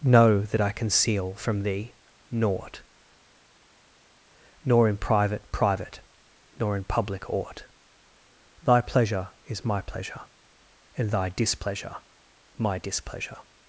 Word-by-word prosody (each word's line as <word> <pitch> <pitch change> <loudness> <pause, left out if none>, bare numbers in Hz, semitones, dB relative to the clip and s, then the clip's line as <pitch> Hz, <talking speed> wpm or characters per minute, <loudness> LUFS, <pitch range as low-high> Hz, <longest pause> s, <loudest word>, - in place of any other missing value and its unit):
Know 115 -6 +8
that 105 +2 -1
I 100 -1 +2
conceal 100 -3 +2
from 110 -2 -2
thee 105 +3 -4 0.4
naught, 110 -5 -2 1.8
nor 120 -2 +7
in 105 -2 +1
private 105 -1 +1
private - - -1 0.6
nor 105 -3 0
in 100 - -4
public 100 -2 -3
aught; - - -5 1.0
thy 120 -1 +6
pleasure 110 -7 +1 0.2
is 105 -5 -7
my 105 -3 0
pleasure, - - -9 0.7
and 110 -4 0
thy 95 -3 0
displeasure 100 0 -2 0.6
my - - -1
displeasure. - - -5
105 Hz, 110 wpm, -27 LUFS, 100-115 Hz, 1.8 s, Know